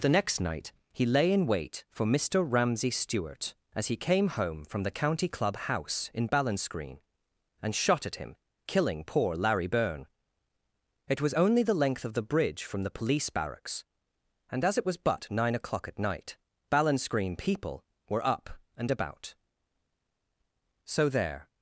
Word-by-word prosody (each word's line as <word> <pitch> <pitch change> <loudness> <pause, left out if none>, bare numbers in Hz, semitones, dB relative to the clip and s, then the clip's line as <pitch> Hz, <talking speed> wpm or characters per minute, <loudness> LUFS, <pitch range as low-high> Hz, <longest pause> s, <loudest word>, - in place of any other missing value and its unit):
The 140 - +4
next 195 +7 +4
night 80 -4 -4 0.2
he 125 - +1
lay 140 +9 +5
in 195 -2 +4
wait 100 - -2
for 110 - -1
Mister 145 - +3
Ramsay 120 -4 +2
Stewart 100 - -2 0.2
as 110 - -1
he 115 +5 -3
came 190 +3 +5
home 80 - -3
from 100 +6 -5
the 100 0 -4
county 155 +4 +2
club 105 - -2
house - - -2
in 115 +1 -1
Ballinscreen, 100 - -1 0.6
and 110 -1 -2
shot - - +4
at - - -5
him, - - -12 0.3
killing 75 - +1
poor 80 - +1
Larry 95 0 +2
Byrne. 95 - 0 1.0
It 135 0 +1
was 150 0 +1
only 215 +9 +5
the 220 -1 +3
length 135 -7 +1
of 110 - -6
the 120 - 0
bridge 150 +9 +1
from 100 -1 -5
the 100 - -4
police 135 +6 0
barracks, 75 -5 -5 0.7
and 130 - -2
as 195 +3 +3
it - - +1
was 185 -2 0
but - - 0
nine 115 +3 +2
o'clock - - -5
at - - -14
night, - - -4 0.3
Ballinscreen 130 - +2
people 195 0 -3 0.2
were - - -1
up - - 0 0.3
and - - -1
about. - - -5 1.5
So 150 -2 +3
there 90 - -2
120 Hz, 165 wpm, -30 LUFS, 100-150 Hz, 1.5 s, lay